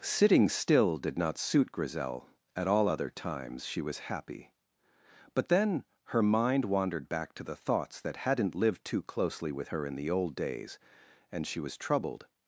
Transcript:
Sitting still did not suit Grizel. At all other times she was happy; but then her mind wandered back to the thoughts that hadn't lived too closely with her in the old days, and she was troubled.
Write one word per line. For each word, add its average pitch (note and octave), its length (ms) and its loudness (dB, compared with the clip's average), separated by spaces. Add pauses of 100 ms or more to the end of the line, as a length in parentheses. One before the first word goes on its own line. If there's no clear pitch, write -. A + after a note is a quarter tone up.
Sitting E3+ 460 6
still G#2+ 480 4
did D2 180 -4
not E2 220 0
suit - 340 2
Grizel. C2+ 560 -4 (280)
At F2+ 120 -2
all G#2 220 4
other D2 220 -2
times C2 560 -8
she - 160 -4
was D2 160 -6 (100)
happy; - 420 -10 (840)
but C3 140 0
then F#3+ 340 2 (220)
her A#2 180 2
mind A#2 420 2
wandered F#2+ 420 0
back D#2+ 280 -4
to - 80 -10
the D#2 120 -6
thoughts - 460 -2
that D2+ 160 -6
hadn't A#2+ 380 0
lived G2 280 0
too G2 200 -4
closely E2+ 480 -4
with C#2 180 -6
her D#2 180 -4
in C#2 120 -6
the D2 120 -4
old F2+ 280 -2
days, B1+ 420 -6 (540)
and E2 120 -4
she - 140 -8
was D2 180 -6
troubled. D#2 500 -4 (200)